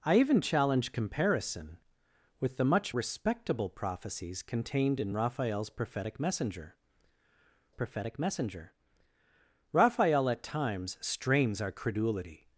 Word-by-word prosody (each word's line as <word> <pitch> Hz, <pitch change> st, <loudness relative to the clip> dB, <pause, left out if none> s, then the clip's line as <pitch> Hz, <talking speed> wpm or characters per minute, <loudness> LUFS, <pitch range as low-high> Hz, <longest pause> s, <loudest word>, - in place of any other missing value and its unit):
I -, -, +6 dB
even 265 Hz, -3 st, +6 dB
challenge 135 Hz, -5 st, +2 dB
comparison 85 Hz, -6 st, -1 dB, 0.6 s
with 130 Hz, 0 st, -2 dB
the 130 Hz, -, +2 dB
much 200 Hz, +7 st, +3 dB
respectable 120 Hz, -, -2 dB
prophecies 90 Hz, -1 st, -6 dB
contained 135 Hz, +3 st, 0 dB
in 100 Hz, -6 st, -3 dB
Raphael's 110 Hz, -2 st, -1 dB
Prophetic 110 Hz, -1 st, -6 dB
Messenger 105 Hz, -, -3 dB, 1.0 s
Prophetic 115 Hz, 0 st, -6 dB
Messenger. 120 Hz, -, -3 dB, 1.0 s
Raphael 160 Hz, -, +6 dB
at 120 Hz, -, -1 dB
times 100 Hz, -11 st, -3 dB
strains 130 Hz, -6 st, +2 dB
our 95 Hz, -3 st, -2 dB
credulity. 105 Hz, -8 st, -3 dB
120 Hz, 105 wpm, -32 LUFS, 100-140 Hz, 1.0 s, I